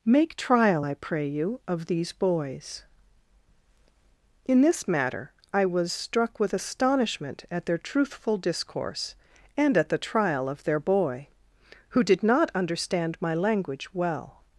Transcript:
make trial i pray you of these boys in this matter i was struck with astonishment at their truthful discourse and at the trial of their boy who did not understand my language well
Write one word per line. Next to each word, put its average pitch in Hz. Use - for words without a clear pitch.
make 285
trial 208
i 143
pray 151
you 156
of 165
these 170
boys 156
in 254
this 320
matter 135
i 196
was 175
struck -
with 202
astonishment 233
at 175
their 170
truthful 247
discourse -
and 285
at 156
the 160
trial 151
of 139
their 151
boy 151
who 247
did 180
not 254
understand 170
my 165
language 180
well 170